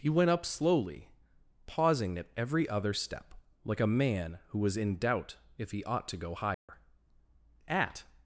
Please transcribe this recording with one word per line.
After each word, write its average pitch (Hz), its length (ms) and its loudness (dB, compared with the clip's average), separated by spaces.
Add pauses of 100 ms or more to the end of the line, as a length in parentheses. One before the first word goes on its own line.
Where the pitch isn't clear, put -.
He 143 80 2
went 170 220 6
up 170 160 0
slowly, 139 640 0 (560)
pausing 127 500 2
at 87 80 -6 (100)
every 139 320 0
other 104 240 0
step, - 440 -6 (280)
like 107 160 -2
a 110 160 4
man 95 520 0
who - 100 -6
was 104 180 2
in 104 220 0
doubt 117 400 -2 (220)
if 110 100 -8
he 101 140 -8
ought - 240 -4
to - 100 -10
go 85 160 -6
higher. - 460 -6 (880)
At - 440 -4 (140)